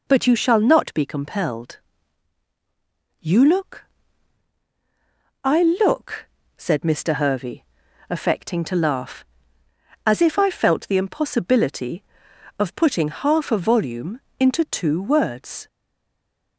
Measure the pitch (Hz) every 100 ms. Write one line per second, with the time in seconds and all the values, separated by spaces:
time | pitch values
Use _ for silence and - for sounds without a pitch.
0 | _ 269 - 240 - 220 220 311 - -
1 | 139 143 143 202 160 117 120 - _ _
2 | _ _ _ _ _ _ _ _ _ _
3 | _ _ 156 202 277 381 - - _ _
4 | _ _ _ _ _ _ _ _ _ _
5 | _ _ _ _ 269 311 330 370 415 -
6 | - - - _ _ _ - 147 165 151
7 | - 139 147 131 123 117 _ _ _ _
8 | _ 175 - 151 - 175 165 180 160 131
9 | 127 - - _ _ _ _ _ _ -
10 | - 214 339 - 392 - 196 165 - 190
11 | 190 - 196 - 175 254 143 - 123 170
12 | _ _ _ - - - 202 - 330 -
13 | 151 - 285 320 - 208 180 233 139 117
14 | 147 240 _ _ 262 - 320 - 160 160
15 | 202 294 170 120 - - - _ _ _
16 | _ _ _ _ _